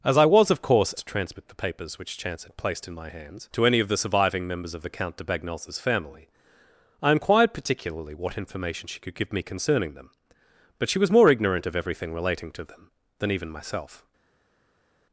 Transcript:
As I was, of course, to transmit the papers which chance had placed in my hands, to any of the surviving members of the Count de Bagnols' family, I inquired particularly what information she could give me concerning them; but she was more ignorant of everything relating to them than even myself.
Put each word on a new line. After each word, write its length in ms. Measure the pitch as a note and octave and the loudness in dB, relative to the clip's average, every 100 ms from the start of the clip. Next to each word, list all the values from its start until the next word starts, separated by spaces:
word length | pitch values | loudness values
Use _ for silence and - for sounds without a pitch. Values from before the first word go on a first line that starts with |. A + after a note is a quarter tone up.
As 140 | - C3+ | 4 4
I 80 | |
was, 240 | D#3 G#3 G#3 | 8 6 6
of 140 | D#3 | 2
course, 320 | - A#2+ F#2+ | 4 4 4
to 100 | - | -4
transmit 440 | - G#2 F2+ - _ | -6 -6 -6 -10 _
the 60 | |
papers 440 | - F#2+ - D#2+ - | -8 -8 -6 -12 -12
which 180 | - - | -14 -10
chance 280 | F2+ E2+ | -10 -10
had 120 | - - | -14 -6
placed 300 | G#2 F2 - | -4 -4 -10
in 80 | |
my 160 | E2 D#2+ | -12 -12
hands, 360 | D#2 D2+ F2 - | -14 -16 -18 -10
to 140 | - A#2+ | 2 4
any 120 | A#2+ | 4
of 100 | G2+ | 2
the 80 | G2+ | 0
surviving 500 | G#2 G2+ F#2+ F#2 F2+ | 2 4 4 2 -4
members 260 | F2+ E2+ | -6 -8
of 80 | E2 | -8
the 80 | F2 | -10
Count 280 | - F2+ - | -6 -8 -6
de 80 | |
Bagnols' 540 | E2 E2+ E2+ D#2+ - - | -6 -6 -6 -10 -10 -6
family, 500 | B2+ A2 D2+ C2+ _ _ _ _ _ _ _ _ | -2 -2 -4 -16 _ _ _ _ _ _ _ _
I 100 | C#3+ | 2
inquired 400 | D#3 - G#3 A#3 | 2 4 4 4
particularly 640 | - - - - D#2+ D2+ | 0 -6 -4 -4 -8 -10
what 240 | D2+ F2+ G#2+ | -6 -6 -6
information 480 | F#2+ F#2+ F2 D#2+ - | -8 -6 -6 -6 -12
she 140 | - | -12
could 140 | - | -14
give 180 | - G#2 | -8 -4
me 100 | G2 | -4
concerning 500 | - F#2+ - C#3 E2 | -6 -6 0 0 0
them; 180 | C2+ B1+ _ _ _ _ _ _ _ | -8 -20 _ _ _ _ _ _ _
but 100 | B2+ | -2
she 80 | F#3+ | 0
was 140 | G3 | 4
more 180 | A3+ F#3+ | 8 8
ignorant 380 | B2 G2+ F2+ E2+ | 6 2 0 0
of 100 | E2+ | -4
everything 340 | F2 D#2+ E2+ | -4 -6 -6
relating 400 | E2 F2+ E2+ E2 | -4 -2 -4 -8
to 120 | - | -12
them 240 | E2+ - _ _ _ _ | -16 -18 _ _ _ _
than 120 | G#2 | -2
even 200 | G2 E2+ | -2 -6
myself. 560 | D2+ - G2 C#2+ - _ _ _ _ _ _ _ _ _ _ _ | -12 -8 -8 -10 -20 _ _ _ _ _ _ _ _ _ _ _